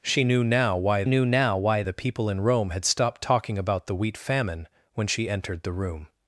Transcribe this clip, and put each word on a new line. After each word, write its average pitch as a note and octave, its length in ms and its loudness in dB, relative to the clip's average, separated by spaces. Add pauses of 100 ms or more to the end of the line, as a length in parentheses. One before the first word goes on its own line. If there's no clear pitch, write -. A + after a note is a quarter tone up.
She - 220 0
knew B2 200 4
now A#2 340 2
why G2+ 280 2
knew C3 180 2
now B2 320 2
why G#2+ 240 2
the F#2+ 120 -4
people A#2 360 -4
in G2 120 -2
Rome A2 300 2
had F#2 140 -6
stopped - 360 0
talking A2+ 360 0
about G2 300 -2
the G2 80 -2
wheat G#2+ 220 -2
famine F#2+ 500 -4 (280)
when A2 120 0
she A2 220 -2
entered F#2+ 340 -4
the F#2 80 -4
room. F2 380 -6 (180)